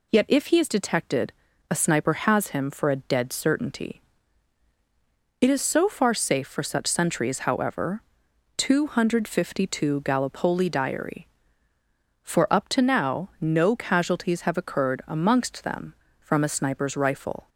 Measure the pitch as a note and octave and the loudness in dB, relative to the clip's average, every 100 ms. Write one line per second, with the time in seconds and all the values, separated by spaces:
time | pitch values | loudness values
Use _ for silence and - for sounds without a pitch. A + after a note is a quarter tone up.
0 | _ G#3+ G#3 C4+ - E4+ D#4 G#3 - E3+ | _ 2 4 2 4 2 2 -2 0 -2
1 | _ C3+ G#2+ _ _ _ _ D3+ - D3+ | _ -2 -2 _ _ _ _ -2 4 4
2 | E3 D3+ - G#3+ - C#3+ C3+ - D3+ C3+ | 2 0 2 2 0 -4 -6 -2 -2 -2
3 | - C3 B2+ - D#3+ D#3 C#3 - - - | -2 -2 -2 -2 -2 -2 -4 -6 -12 -12
4 | _ _ _ _ _ _ _ _ _ _ | _ _ _ _ _ _ _ _ _ _
5 | _ _ _ _ B3+ C#4 - D4+ G4+ - | _ _ _ _ 2 2 0 2 0 2
6 | B3 A3 - C3+ C3 - D3 C#3 - - | 0 0 0 -2 -2 -8 -4 -4 -2 0
7 | F3 - A#2+ C3+ - B2+ C3 - C3 G#3+ | 0 0 -4 -2 -2 -2 -4 -4 -6 -6
8 | _ _ _ _ _ - - C#4 D4 - | _ _ _ _ _ -8 2 2 2 0
9 | A3+ A#3 G#3+ - F3 - F#3+ - D3 C#3+ | 2 0 0 -2 -2 -2 -4 -2 -2 0
10 | C#3+ C3+ C3+ - F3 F3+ F3+ C#3+ C3+ - | -2 -2 -2 -2 0 0 0 -2 -4 -6
11 | - - - _ _ _ _ _ _ _ | -8 -12 -18 _ _ _ _ _ _ _
12 | _ _ - - - F#3+ _ - B3+ B3+ | _ _ -2 0 4 2 _ 0 2 2
13 | C3+ B2+ F#3 _ D#3+ D#3+ F3 A#3+ - F3+ | 0 -2 -6 _ 0 2 2 0 0 0
14 | E3+ F3 - F3 - E3+ - - C3 C3 | 2 -2 -2 -2 -2 -4 -4 -2 0 -2
15 | - D#3 F3+ B3 - - - - D#3 - | -4 0 2 2 0 -8 -8 -8 -10 -18
16 | _ _ _ D#3 D3 - C#3 C3+ C#3 C#3 | _ _ _ 0 2 -2 -2 -2 -4 0
17 | C#3 C#3 - - _ | 0 0 -8 -10 _